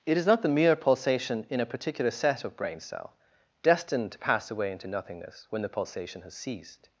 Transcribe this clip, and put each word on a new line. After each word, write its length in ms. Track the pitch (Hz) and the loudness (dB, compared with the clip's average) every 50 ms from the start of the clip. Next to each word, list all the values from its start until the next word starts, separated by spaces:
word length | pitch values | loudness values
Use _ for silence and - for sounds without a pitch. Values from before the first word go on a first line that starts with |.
| _ | _
It 120 | 160 156 | 2 2
is 80 | 175 165 | 4 6
not 160 | 190 226 226 | 4 4 6
the 80 | 226 156 | 4 2
mere 260 | 143 147 160 165 160 | 4 6 6 6 6
pulsation 680 | 156 - 135 131 - - 143 131 123 - - 123 110 110 - | 6 6 4 4 4 4 2 2 2 0 -2 -4 -4 -4 -4
in 100 | 135 123 | -2 -2
a 60 | 117 | -2
particular 460 | 117 - 123 - 160 151 - 127 117 | -2 -4 -6 -6 -6 -2 0 0 0
set 320 | 110 - - 147 135 - - | 0 2 0 0 0 0 -6
of 140 | 101 - | -10 -6
brain 220 | - - 85 82 80 | -6 -6 -6 -6 -10
cell, 340 | - - - 50 50 - _ _ _ _ _ _ _ _ _ _ | -12 -12 -12 -12 -12 -14 _ _ _ _ _ _ _ _ _ _
destined 500 | - 160 170 165 170 - 147 123 113 101 - | 4 4 4 4 2 -2 -2 -2 -2 -4 -8
to 60 | - | -6
pass 300 | - 147 123 107 - - | 0 0 0 0 0 -6
away 220 | 110 104 104 98 | -4 -4 -2 -4
into 160 | 95 92 - | -4 -8 -8
nothingness 580 | 95 98 98 92 - 90 85 87 - - - - _ | -6 -6 -6 -6 -8 -12 -12 -12 -14 -16 -20 -12 _
when 120 | - 110 | -6 -4
the 80 | 104 98 | -4 -4
pulsation 540 | - 107 95 - - 98 90 87 - 92 87 | -4 -6 -6 -6 -6 -10 -10 -10 -12 -14 -16
has 100 | 92 - | -16 -16
ceased. 560 | - - 135 123 87 80 - - _ _ _ _ _ | -12 -10 -10 -10 -10 -12 -18 -20 _ _ _ _ _